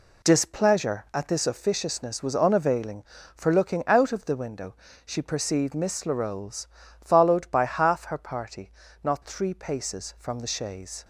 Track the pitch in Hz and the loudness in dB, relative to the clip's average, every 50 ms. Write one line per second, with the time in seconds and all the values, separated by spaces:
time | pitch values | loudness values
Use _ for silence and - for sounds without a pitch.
0 | _ _ _ _ _ - 165 156 - _ - - 214 208 208 185 - 113 104 104 | _ _ _ _ _ 6 6 6 4 _ -2 2 4 4 4 4 2 -4 -4 -6
1 | - _ - 139 143 - 170 156 - 131 117 - - 202 202 - - 165 - - | -8 _ -6 -6 -2 -2 -2 -2 0 -2 -4 -2 -2 -2 -2 -2 -4 -6 -6 -6
2 | - 120 110 - - 135 127 - 156 185 214 196 151 147 127 120 110 107 101 104 | -8 -10 -8 -6 -6 -2 2 4 4 4 4 4 4 2 0 0 -2 -6 -10 -12
3 | - _ - - - - _ - - 165 165 185 185 - 185 170 - - 190 240 | -16 _ -20 -20 -20 -20 _ -2 0 2 4 4 2 2 -4 -4 0 4 4 4
4 | 269 254 233 196 - - 143 127 123 117 110 95 95 92 - _ - - - - | 4 2 -2 -6 -4 -4 -4 -4 -4 -8 -8 -10 -12 -12 -12 _ -20 -20 -20 -20
5 | _ - - 160 143 - 160 143 - - 156 143 139 139 - 151 170 190 - - | _ -6 -6 -6 -4 -4 -4 -4 -2 0 0 0 0 -2 -2 -4 -4 -4 -4 -6
6 | - 165 143 123 113 107 101 98 101 104 - - - _ _ - - - - - | -4 -4 -2 -2 -2 -4 -4 -6 -8 -10 -12 -12 -14 _ _ -20 -20 -20 -20 -20
7 | - - 175 165 170 170 170 175 170 - - 127 127 123 - - 160 165 175 170 | 0 6 6 8 8 8 4 2 0 0 0 0 2 0 2 2 2 2 2 0
8 | - - 156 147 - - 135 120 117 110 - - 98 - - - - - - _ | -4 -10 -10 -10 -8 -8 -8 -8 -8 -10 -12 -14 -14 -16 -18 -20 -20 -20 -20 _
9 | - 147 143 - _ - - - 196 190 180 - - - 147 131 - - - 95 | -2 -2 -2 -2 _ -16 -6 -4 -4 -4 -4 -6 -6 -6 -6 -4 -6 -8 -8 -8
10 | - - - - - - 120 120 117 117 - - 120 104 95 95 92 92 - - | -12 -12 -16 -12 -8 -8 -8 -6 -6 -6 -6 -6 -6 -8 -8 -12 -14 -14 -14 -14
11 | - | -14